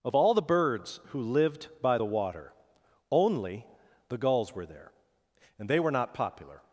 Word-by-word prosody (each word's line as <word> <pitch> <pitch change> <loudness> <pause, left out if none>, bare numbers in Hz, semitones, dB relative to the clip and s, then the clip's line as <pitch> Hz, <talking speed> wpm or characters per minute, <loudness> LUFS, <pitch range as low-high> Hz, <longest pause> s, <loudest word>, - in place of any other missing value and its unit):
Of - - -3
all 210 +10 +7
the 215 - +4
birds 170 -2 0
who 140 - -6
lived 150 +5 0
by 125 -4 +2
the 110 - -1
water, 105 -4 -4 0.6
only 100 +5 +1 0.4
the 125 - -6
Gulls 130 -4 +1
were 90 -3 -9
there, 80 -2 -20 0.7
and 105 - -11
they 155 +4 +4
were 160 -2 +1
not 125 -3 -1
popular. - - -7
125 Hz, 170 wpm, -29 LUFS, 105-155 Hz, 0.7 s, all